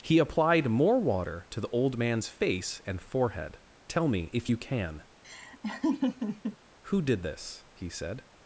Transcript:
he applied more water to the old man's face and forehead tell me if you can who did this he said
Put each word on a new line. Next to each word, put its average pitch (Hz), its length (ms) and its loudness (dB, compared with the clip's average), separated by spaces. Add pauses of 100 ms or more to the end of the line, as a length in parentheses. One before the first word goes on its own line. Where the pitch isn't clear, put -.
he 160 160 6
applied 160 500 4
more 160 300 4
water 92 520 0
to 110 100 -6
the 101 80 -6
old 123 280 0
man's 117 300 0
face - 600 -2
and 92 140 -6
forehead 110 580 -2 (280)
tell 165 200 0
me 90 260 0
if 117 160 -2
you 117 100 2
can 87 460 -6 (1800)
who 196 180 0
did 123 200 2
this - 520 -10
he 87 160 -8
said 90 340 -8 (220)